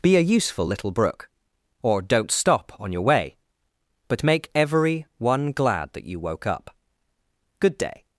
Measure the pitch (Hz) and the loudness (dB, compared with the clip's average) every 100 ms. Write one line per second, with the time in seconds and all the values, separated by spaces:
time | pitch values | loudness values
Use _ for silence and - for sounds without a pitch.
0 | 180 185 170 226 - - 82 98 101 92 | 6 4 4 2 0 -4 -4 -4 -4 0
1 | 101 - - _ _ _ _ _ 117 101 | 0 -2 -18 _ _ _ _ _ -2 -2
2 | 95 117 107 - - 143 - - 101 90 | 2 0 0 0 2 0 -2 -12 -6 -2
3 | 104 139 73 _ _ _ _ _ _ _ | 2 2 0 _ _ _ _ _ _ _
4 | _ 120 151 156 - 151 151 160 160 160 | _ -2 0 0 0 -2 2 2 0 -2
5 | - _ 117 131 147 135 131 92 71 - | -8 _ -2 0 -2 0 0 -2 -6 -12
6 | 58 87 82 80 107 80 - _ _ _ | -12 -8 -6 -6 -4 -6 -8 _ _ _
7 | _ _ _ _ _ _ 196 147 - - | _ _ _ _ _ _ -2 0 -8 -8
8 | _ | _